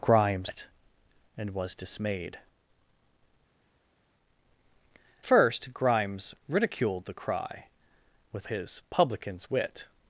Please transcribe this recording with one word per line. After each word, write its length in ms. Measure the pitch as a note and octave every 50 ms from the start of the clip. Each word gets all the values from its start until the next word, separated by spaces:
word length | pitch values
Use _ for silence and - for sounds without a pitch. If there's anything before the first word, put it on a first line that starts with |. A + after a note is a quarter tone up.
Grimes 480 | - - A2+ A2 G#2 G2+ G2+ F#2 F#2
it, 240 | - - - - - _ _ _ _ _ _ _ _ _ _ _ _ _
and 120 | - G#2+ G2+
was 260 | F#2+ G2 F#2 F#2 -
dismayed. 640 | - F#2 - - - G#2+ G#2 G2+ F#2 E2+ - - - - _ _ _ _ _ _ _ _ _ _ _ _ _ _ _ _ _ _ _ _ _ _ _ _ _ _ _ _ _ _ _ _ _ _ _ _ _ _ _ _ _ _ _ _ _ _ _ _ _ _ - _ _ _ _ -
First, 460 | - C4 A3+ C#3 A#2 - - - C3 B2+
Grimes 600 | - C3 B2+ A#2 A2 G#2 G2 G2 G2 - - - _ _
ridiculed 580 | - C#3+ G3+ A3+ - - - B2+ G#2+ F#2+ F2+ F2
the 80 | - F#2
cry 520 | - - - F#2+ F2+ - - - - - _ _ _ _ _ _ _ _ _ _ _ _ _
with 160 | - G2+
his 400 | - - A2+ G2+ F2+ - - - _ _
publican's 600 | - - F3 C3 G#2+ - - G#2 F#2 F2+ - -
wit. 360 | B2+ B2+ A2 - _ - - - _ _ _